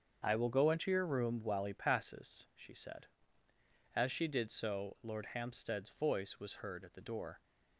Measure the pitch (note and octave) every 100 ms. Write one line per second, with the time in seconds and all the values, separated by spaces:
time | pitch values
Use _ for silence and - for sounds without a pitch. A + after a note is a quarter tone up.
0 | _ _ G#2 A2+ A#2+ C3 D3+ E3 - F#3
1 | F3+ C3+ A#2+ A#2 A2 G2 G2+ G2+ D3 A#2+
2 | - - - - - - - - - G1+
3 | - _ _ _ _ _ _ _ _ -
4 | B2+ - E3 C#3 A2 - A2 G2+ G2 -
5 | A2+ A2 G2+ A#2+ A#2+ - - G#2 G2 -
6 | D3+ G#2+ G2 - G2+ - G#2+ F2+ F#2 -
7 | G2 F#2 E2 D#2+ _ _ _